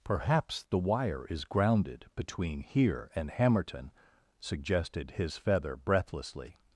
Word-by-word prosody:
"Perhaps - - +1
the 95 - +3
wire 110 +7 0
is 80 - -5
grounded 100 0 +2
between 80 -5 -5
here 125 - +1
and 80 -2 -4
Hammerton," 90 - +2 0.5
suggested 85 +5 -3
his - - -3
feather - - +1
breathlessly. 90 +8 -2
90 Hz, 115 wpm, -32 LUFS, 75-110 Hz, 0.5 s, the